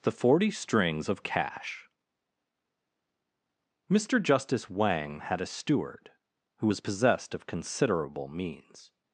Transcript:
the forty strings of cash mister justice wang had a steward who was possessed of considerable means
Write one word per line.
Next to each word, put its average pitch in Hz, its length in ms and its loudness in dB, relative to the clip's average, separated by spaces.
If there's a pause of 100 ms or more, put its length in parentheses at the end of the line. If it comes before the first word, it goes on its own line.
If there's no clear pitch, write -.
the - 80 2
forty 165 380 4
strings 85 600 0
of 101 120 -2
cash - 680 -6 (2000)
mister 214 320 2
justice 135 480 0
wang 85 520 0
had 87 220 -4
a 90 40 -2
steward - 640 -4 (500)
who 110 80 2
was 104 120 2
possessed 104 580 0
of - 140 -10
considerable 78 800 -2
means 80 640 -10 (220)